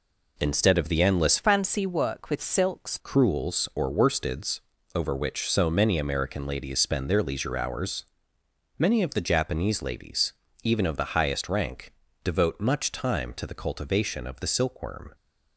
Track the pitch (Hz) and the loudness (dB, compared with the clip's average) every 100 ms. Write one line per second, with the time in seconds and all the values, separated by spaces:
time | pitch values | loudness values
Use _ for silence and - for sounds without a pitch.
0 | _ _ _ _ 73 - 95 87 76 80 | _ _ _ _ 0 4 4 4 2 4
1 | 92 92 78 - 220 202 196 - 190 175 | 4 4 4 2 2 2 0 -2 -2 0
2 | 120 110 - 147 - - 185 - - - | -2 -4 -6 -6 -2 2 2 0 -12 -12
3 | - 135 117 73 73 - - - 67 78 | 2 4 6 4 -2 -2 -4 -2 0 4
4 | 135 - 69 67 - - _ _ _ 87 | 2 2 -4 -4 -6 -8 _ _ _ -4
5 | 76 67 69 - - - 82 85 110 85 | -2 -2 -2 -4 -2 2 4 4 2 2
6 | 71 69 67 76 69 71 82 - - 71 | 0 -2 -2 -4 -4 -6 -4 -4 -2 -2
7 | 67 101 87 67 65 64 62 60 90 - | 2 0 0 -4 -4 -4 -4 -4 -6 -6
8 | - _ _ _ _ _ _ - 170 233 | -12 _ _ _ _ _ _ -2 0 2
9 | 175 - 85 82 78 80 98 107 67 60 | 0 -2 0 0 2 0 0 0 -4 -6
10 | 50 - - _ _ _ 113 113 87 71 | -8 -4 -4 _ _ _ -2 2 0 0
11 | 73 85 73 69 - 101 73 65 - _ | 0 0 2 0 -2 -2 -2 -6 -18 _
12 | _ _ - 85 85 - 107 143 - - | _ _ -2 2 2 2 0 0 -2 -4
13 | 127 92 62 - - - 82 71 71 98 | -2 -2 -4 -8 -8 -4 -4 -4 0 0
14 | 110 - 60 64 - - 127 - 55 50 | 0 -4 -8 -6 -4 0 -2 -2 -10 -10
15 | - - _ _ _ | -16 -20 _ _ _